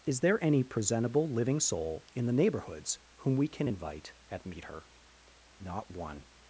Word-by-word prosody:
Is 135 -4 -1
there 190 +3 +4
any 145 -4 +5
presentable 120 +5 +1
living 130 +3 +1
soul 80 - 0
in 125 -1 -2
the 120 - +1
neighborhoods - - +1 0.2
whom 135 - +1
we 140 +2 +3
can 150 -2 -3
invite 80 - -6 0.2
at - - -10
meet 90 -3 -11
her? - - -13 0.7
Not - - -9
one. 75 -5 -11
120 Hz, 165 wpm, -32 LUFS, 90-145 Hz, 0.7 s, any